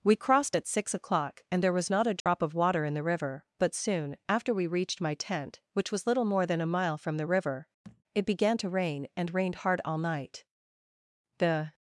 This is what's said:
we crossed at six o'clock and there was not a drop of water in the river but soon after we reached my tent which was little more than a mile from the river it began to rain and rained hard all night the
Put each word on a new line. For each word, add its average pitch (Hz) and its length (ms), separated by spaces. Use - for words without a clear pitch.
we 208 120
crossed 262 420
at 170 120
six - 280
o'clock 156 560
and 185 100
there 185 120
was 180 180
not 208 160
a 208 80
drop 175 260
of 156 140
water 170 300
in 147 80
the 147 100
river 156 420
but 175 160
soon 151 420
after 226 260
we 185 100
reached 180 360
my 156 120
tent - 480
which - 180
was 202 160
little 247 160
more 196 240
than 170 140
a 165 120
mile 175 240
from 151 200
the 151 100
river 151 400
it 202 140
began 214 320
to 196 100
rain 165 380
and 170 160
rained 185 220
hard 185 280
all 160 140
night 160 480
the 156 340